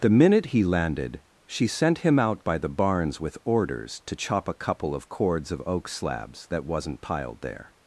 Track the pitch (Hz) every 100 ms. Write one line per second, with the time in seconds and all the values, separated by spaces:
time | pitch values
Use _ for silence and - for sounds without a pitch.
0 | 113 113 175 214 - 117 92 87 82 71
1 | 64 60 _ _ _ - 120 - 160 165
2 | 170 143 113 104 - 82 76 71 98 92
3 | 80 71 78 - - 113 82 62 57 -
4 | - - - 101 - - - 92 78 71
5 | - - 98 82 73 80 85 90 - -
6 | 78 60 52 55 - 85 69 80 76 65
7 | - 78 64 57 65 50 - _